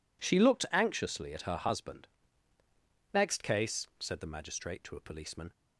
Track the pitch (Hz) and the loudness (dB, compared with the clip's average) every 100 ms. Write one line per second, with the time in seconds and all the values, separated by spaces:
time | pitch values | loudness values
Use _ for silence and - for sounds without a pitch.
0 | _ _ - 185 247 254 - 175 220 - | _ _ 2 8 8 6 2 2 2 0
1 | - - 71 76 - 85 - 107 - - | -4 -4 -8 -6 -4 -2 0 -2 -4 -14
2 | - _ _ _ _ _ _ _ _ _ | -18 _ _ _ _ _ _ _ _ _
3 | _ 202 202 - - 107 110 - - _ | _ 2 2 0 0 2 2 -2 -8 _
4 | - 80 82 78 76 - - 92 - - | -8 -6 -6 -8 -8 -8 -8 -10 -10 -14
5 | - 78 78 - 82 _ _ | -10 -12 -10 -10 -12 _ _